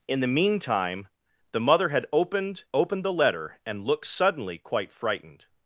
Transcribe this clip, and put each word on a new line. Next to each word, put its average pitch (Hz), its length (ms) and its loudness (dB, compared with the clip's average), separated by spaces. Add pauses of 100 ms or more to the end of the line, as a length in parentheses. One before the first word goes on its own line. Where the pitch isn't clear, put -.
In 135 120 0
the 127 80 2
meantime 123 800 0 (420)
the 117 80 -2
mother 160 300 4
had 143 220 0
opened 185 520 -2 (100)
opened 175 300 0
the 190 80 -2
letter 110 540 0
and 104 200 -6
looked 143 200 -2
suddenly 139 540 0
quite - 340 -4
frightened. 98 540 -6 (180)